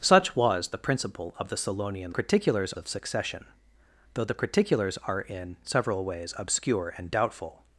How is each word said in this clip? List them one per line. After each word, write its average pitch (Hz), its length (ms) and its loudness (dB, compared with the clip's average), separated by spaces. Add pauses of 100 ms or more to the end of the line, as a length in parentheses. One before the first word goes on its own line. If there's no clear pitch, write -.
Such 190 320 6
was 104 340 2
the - 100 -8
principle 98 580 -4
of 95 120 -4
the - 60 -4
Solonian 98 600 -4
particulars 117 680 2
of - 120 -12
succession, - 580 -6 (680)
though 117 100 0
the 107 100 -2
particulars 117 640 2 (120)
are 95 140 -2
in 90 420 -10
several 107 400 0
ways 85 340 -6
obscure 95 580 -2
and 90 140 -8
doubtful. 110 540 -2 (160)